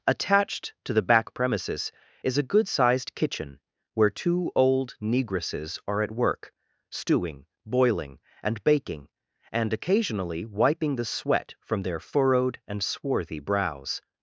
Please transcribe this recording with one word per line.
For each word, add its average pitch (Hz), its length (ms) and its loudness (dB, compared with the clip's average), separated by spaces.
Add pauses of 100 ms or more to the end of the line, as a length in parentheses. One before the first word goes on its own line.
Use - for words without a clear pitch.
Attached - 640 0 (100)
to 123 100 -4
the 107 100 4
back 113 300 4
premises 107 580 -2 (320)
is 127 160 0
a 131 100 -2
good 208 200 4
sized 127 460 0
kitchen, 71 440 -4 (360)
where 107 160 6
two 175 440 -2
old 131 480 2
Negresses 95 880 -2
are 104 140 0
at 107 100 -2
work, 113 400 -2 (360)
stewing, 85 580 -2 (200)
boiling, 107 520 0 (240)
and 107 200 -2
baking, 98 460 0 (420)
and 110 220 -2
occasionally 107 720 -2
wiping 127 520 0
the 117 80 -2
sweat - 560 -2
from 101 220 -2
their 87 160 -2
furrowed 127 680 0
and 101 160 -6
swarthy 92 580 -4
brows. 76 600 -4 (220)